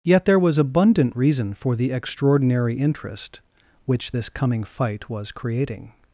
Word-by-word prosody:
Yet 185 +2 +4
there 195 -1 +6
was 170 -4 +2
abundant 150 - +3
reason 125 -6 +1
for 125 +4 -2
the 125 +2 -1
extraordinary 125 -2 +1
interest 145 +4 -5 0.5
which 125 -3 -2
this 120 -4 -3
coming 120 -5 -2
fight 105 -3 -6
was 110 -2 -8
creating. 120 -2 -6
130 Hz, 145 wpm, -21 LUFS, 120-145 Hz, 0.5 s, there